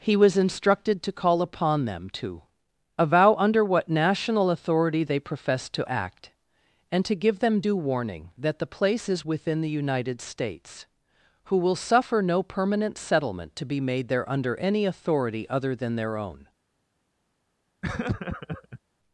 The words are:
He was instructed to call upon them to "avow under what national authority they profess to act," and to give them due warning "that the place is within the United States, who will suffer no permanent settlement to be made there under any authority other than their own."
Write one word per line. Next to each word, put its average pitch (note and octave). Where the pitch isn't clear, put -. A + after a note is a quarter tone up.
He G#3+
was G3+
instructed G3
to G3
call F3
upon D3+
them F#2
to F2+
"avow F3
under G#3+
what F#3
national F#3
authority E3
they C#3+
profess C3+
to -
act," G#2
and F#3
to -
give G3
them A3
due G#3
warning A#2+
"that D3+
the D#3+
place G#3
is F3+
within D#3
the D#3
United C3
States, -
who F#3+
will F3+
suffer A#3
no F3+
permanent G#3
settlement G2+
to D3
be C3+
made B2+
there B2
under B2+
any G3+
authority B2+
other C3
than A#2
their A2
own." E2